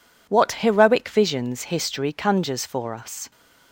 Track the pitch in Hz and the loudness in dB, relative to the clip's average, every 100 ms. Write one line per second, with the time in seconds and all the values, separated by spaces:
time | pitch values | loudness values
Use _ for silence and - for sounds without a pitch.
0 | _ _ _ 208 - - 226 202 220 240 | _ _ _ 2 2 0 0 6 6 4
1 | - - 190 139 123 123 - 170 - - | 0 0 2 0 -4 -6 -6 -4 -4 -4
2 | 143 147 202 196 175 127 - 135 117 113 | -6 -2 0 0 0 -6 -4 -6 -6 -10
3 | - - - _ _ _ _ | -12 -14 -16 _ _ _ _